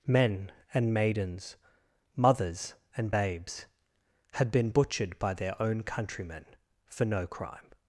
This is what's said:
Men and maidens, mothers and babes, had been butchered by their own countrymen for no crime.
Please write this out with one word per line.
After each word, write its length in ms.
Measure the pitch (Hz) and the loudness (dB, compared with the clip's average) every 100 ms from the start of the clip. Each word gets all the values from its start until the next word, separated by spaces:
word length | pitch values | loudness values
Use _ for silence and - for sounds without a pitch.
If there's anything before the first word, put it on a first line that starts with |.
| - | 4
Men 440 | 127 120 95 98 - _ | 4 4 0 -8 -14 _
and 180 | 131 117 | 0 2
maidens, 640 | 110 110 107 92 90 - - _ _ _ _ _ | 4 2 2 -2 -6 -12 -18 _ _ _ _ _
mothers 580 | - 127 131 92 85 - - _ - | 4 4 4 0 -4 -10 -14 _ -6
and 140 | 110 | 0
babes, 560 | 104 101 85 90 - - _ _ _ _ _ _ | 0 0 -4 -10 -14 -16 _ _ _ _ _ _
had 180 | - 123 | 0 2
been 180 | 123 113 | 2 4
butchered 500 | 143 139 - 98 - | 2 2 0 -4 -2
by 140 | 101 | -4
their 260 | 92 95 - | -2 -6 -2
own 220 | 110 110 | 0 0
countrymen 640 | 104 - 107 - 90 80 - - _ _ _ | -4 -6 -6 -8 -10 -12 -18 -20 _ _ _
for 160 | - | -2
no 240 | 113 101 87 | 0 0 -4
crime. 420 | - - - - - | -8 -12 -12 -20 -20